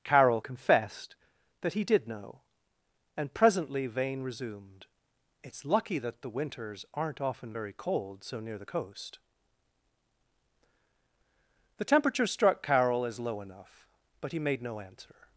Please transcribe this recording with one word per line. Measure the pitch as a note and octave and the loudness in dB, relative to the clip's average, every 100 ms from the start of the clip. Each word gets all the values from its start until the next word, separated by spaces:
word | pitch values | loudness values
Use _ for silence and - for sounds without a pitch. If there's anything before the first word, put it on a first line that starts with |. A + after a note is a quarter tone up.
Carroll | - C#3+ C3 A2+ | 6 8 8 6
confessed | - B2+ - C#3 G#2+ - - - _ _ _ _ | -2 -6 4 4 4 -12 -18 -20 _ _ _ _
that | F3 | -4
he | G#3 | -4
did | G3+ G#3 A2+ | 2 2 0
know, | G#2+ G2+ - _ _ _ _ _ _ _ - | -10 -12 -18 _ _ _ _ _ _ _ -10
and | C#3 | -8
presently | - A3+ F#3 C#3+ C3+ C3 | 4 4 4 -4 -4 -2
Vane | A2+ C3 C3+ | -2 -2 -4
resumed: | C3 A#2 B2 G#2 G2 F#2+ - _ _ _ _ _ | -8 -8 -10 -10 -16 -20 -20 _ _ _ _ _
"It's | C3 - | -18 -14
lucky | C#3 G#3 - D#3 | 0 0 0 -4
that | A#2 - | -4 -8
the | B2 | -8
winters | A#2 D3 - A2 G2+ - | -6 -6 -6 -10 -10 -10
aren't | - D#3+ - | -6 -6 -2
often | C3+ A#2+ A#2+ | -4 -4 -10
very | A2 G#2 | -8 -8
cold | - F3 F3 G2 G2 | -8 -4 -4 -4 -12
so | - A#2+ | -10 -10
near | A2 G#2+ | -8 -10
the | |
coast." | G2+ F3 G2 G2 - - _ _ _ _ _ _ _ _ _ _ _ _ _ _ _ _ _ _ _ _ _ _ _ _ _ _ | -6 -6 -8 -14 -18 -18 _ _ _ _ _ _ _ _ _ _ _ _ _ _ _ _ _ _ _ _ _ _ _ _ _ _
The | |
temperature | - D4+ C#4+ - A3+ | 4 4 4 0 -2
struck | - G3+ - | 6 4 4
Carroll | - C3+ B2+ B2 | 2 4 4 2
as | A#2+ A2 | -2 -4
low | A#2 G#2 | -4 -6
enough, | G2 F#2+ F#2+ - _ _ _ _ | -8 -16 -20 -20 _ _ _ _
but | C#3+ | -6
he | E3 | -2
made | D3 C3 | -2 -2
no | A#2+ G#2+ | -4 -8
answer. | F#2+ G2 - - - | -12 -18 -20 -20 -20